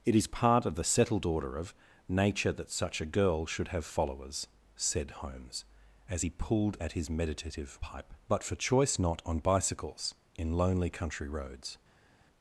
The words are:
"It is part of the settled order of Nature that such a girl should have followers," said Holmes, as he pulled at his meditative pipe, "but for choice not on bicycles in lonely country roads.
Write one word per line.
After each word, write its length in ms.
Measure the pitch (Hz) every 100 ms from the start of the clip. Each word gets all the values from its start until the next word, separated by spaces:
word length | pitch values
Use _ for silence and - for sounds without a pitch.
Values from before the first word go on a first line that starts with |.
"It 120 | -
is 100 | 110
part 400 | - - 117 120
of 80 | 110
the 100 | 78
settled 440 | - - 113 104 87
order 280 | 80 69
of 200 | 69 92 - - - -
Nature 440 | 92 101 98 101
that 200 | 82 76
such 300 | - 87 -
a 40 |
girl 400 | 80 101 98 80
should 220 | 80 - 87
have 180 | 90
followers," 600 | 76 - 76 67 67 67 - _ _
said 360 | - - - 69
Holmes, 520 | - 71 65 60 - - - - _ -
as 140 | 87
he 80 | 87
pulled 480 | - - 110 104 95
at 160 | 82
his 160 | 92 80
meditative 720 | 80 80 76 78 80 71 -
pipe, 340 | - 69 - - -
"but 160 | 101
for 140 | - 95
choice 420 | - 127 139 -
not 240 | 87 82
on 140 | - 80
bicycles 800 | 92 98 - - 78 - - - _
in 180 | - 82
lonely 380 | 82 90 92 87
country 380 | - 76 - 71
roads. 500 | 76 67 60 - - _ _ _ _ _ _